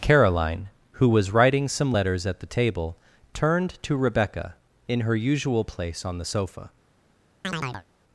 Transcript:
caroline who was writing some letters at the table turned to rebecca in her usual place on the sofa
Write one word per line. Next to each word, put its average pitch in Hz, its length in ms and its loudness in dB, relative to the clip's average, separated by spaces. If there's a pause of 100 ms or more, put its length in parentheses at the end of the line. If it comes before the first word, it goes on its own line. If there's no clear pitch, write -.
caroline 92 680 2 (240)
who 131 140 2
was 107 240 4
writing 135 360 4
some 135 260 -2
letters 95 340 0
at 95 140 -4
the - 80 -14
table 90 500 -2 (360)
turned 170 500 -2
to 147 140 -2
rebecca 110 580 -2 (320)
in 120 140 -2
her 113 140 0
usual 123 500 0
place - 400 -8
on 90 140 -6
the 85 60 -8
sofa - 460 -6 (1400)